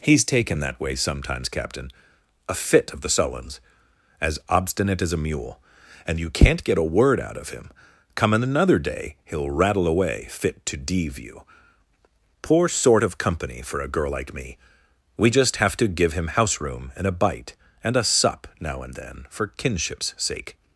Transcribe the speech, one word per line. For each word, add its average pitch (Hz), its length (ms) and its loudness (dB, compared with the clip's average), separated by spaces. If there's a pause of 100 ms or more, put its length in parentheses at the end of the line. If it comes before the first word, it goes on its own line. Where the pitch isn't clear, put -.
"He's 147 240 6
taken 117 340 0
that 69 200 -4
way 67 160 -2
sometimes, 67 520 -4
Captain. 67 440 -8 (580)
A 92 60 -2
fit - 360 4
of 76 100 -12
the - 80 -6
sullens. 64 520 -2 (580)
As 80 200 -2 (100)
obstinate 92 520 0
as 82 120 0
a 85 40 -2
mule, 76 440 -6 (460)
and 82 120 -2
you 82 120 -4
can't - 320 4
get 92 160 0
a 82 40 2
word 98 360 4
out - 180 -10
of - 120 -10
him; - 200 -14 (460)
come 107 180 4
in 113 80 4
another 139 380 4
day - 360 -6 (100)
he'll 71 240 -4
rattle 90 360 4
away 80 440 0
fit - 360 -4
to - 120 -6
deave 76 420 -2
you. - 240 -16 (960)
Poor 165 280 4
sort 113 340 6
of 95 140 -2
company 64 420 -4
for 69 220 -6
a 67 80 -8
girl 71 220 -2
like 67 260 -8
me! 64 240 -14 (580)
We 117 140 6
just 131 260 2
have 101 200 2
to 120 100 2
give 85 260 2
him 82 140 -2
house 110 340 0
room 64 340 -8
and 92 120 -4
a 95 40 2
bite 85 440 -2 (280)
and 120 140 0
a 120 60 2
sup - 440 0 (140)
now 67 220 -6
and 64 100 -12
then 64 380 -14
for 107 160 -4
kinship's - 680 -4
sake." - 420 -6 (200)